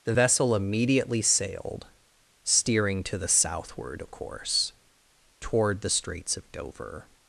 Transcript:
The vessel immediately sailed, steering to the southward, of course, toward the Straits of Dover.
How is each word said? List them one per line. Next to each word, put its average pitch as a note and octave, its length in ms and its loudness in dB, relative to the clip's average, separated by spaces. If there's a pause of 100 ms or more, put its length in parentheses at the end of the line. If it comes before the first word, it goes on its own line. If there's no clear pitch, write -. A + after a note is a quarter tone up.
The A2+ 120 0
vessel B2 480 4
immediately A#2 640 2
sailed, - 640 -2 (560)
steering G2+ 640 2
to - 120 -6
the F2 120 -6
southward, - 720 -2
of - 100 -14
course, - 600 -4 (680)
toward G#2 420 0
the G2 60 -4
Straits - 480 -4
of - 140 -16
Dover. - 560 -12 (220)